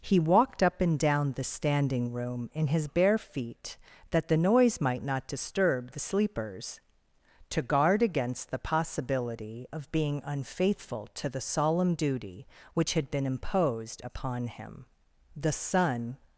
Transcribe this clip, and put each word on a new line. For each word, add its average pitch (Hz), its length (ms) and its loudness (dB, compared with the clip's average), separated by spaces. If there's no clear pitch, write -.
He 190 180 4
walked 185 440 4
up - 180 2
and 170 160 4
down 143 360 2
the 131 100 -4
standing 135 680 0
room 123 420 -6
in 156 140 0
his 151 200 0
bare 196 320 4
feet, - 580 -8
that 165 180 0
the 160 100 4
noise 220 440 4
might 127 220 -2
not 135 240 -4
disturb 135 640 -2
the - 80 -10
sleepers, 117 800 -4
to - 120 -2
guard 151 400 2
against 139 480 -2
the 131 100 -4
possibility 123 1160 -4
of 151 180 -10
being 147 320 0
unfaithful 139 920 -4
to - 140 -4
the 131 120 -4
solemn 165 540 2
duty 120 520 -4
which 165 180 2
had 151 180 0
been 139 160 0
imposed 127 800 0
upon 123 420 -4
him. 110 380 -12
The 151 180 -2
sun 131 680 0